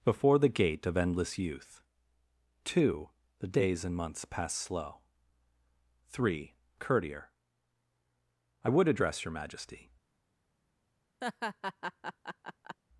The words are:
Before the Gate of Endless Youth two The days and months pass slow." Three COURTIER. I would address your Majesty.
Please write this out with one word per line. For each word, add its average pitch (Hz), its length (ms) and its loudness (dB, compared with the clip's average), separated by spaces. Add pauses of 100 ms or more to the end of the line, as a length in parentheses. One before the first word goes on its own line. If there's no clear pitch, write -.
Before 139 360 6
the 143 100 6
Gate 87 380 2
of 87 100 0
Endless 87 400 0
Youth 80 460 -8 (800)
two 98 460 2 (260)
The - 80 -8
days 92 400 0
and 87 100 -2
months 82 300 -6
pass 85 260 -6
slow." 80 500 -8 (1040)
Three 87 480 -2 (240)
COURTIER. 78 500 -2 (1300)
I 117 80 2
would 151 180 4
address 101 380 0
your 82 80 -8
Majesty. - 580 -12 (3000)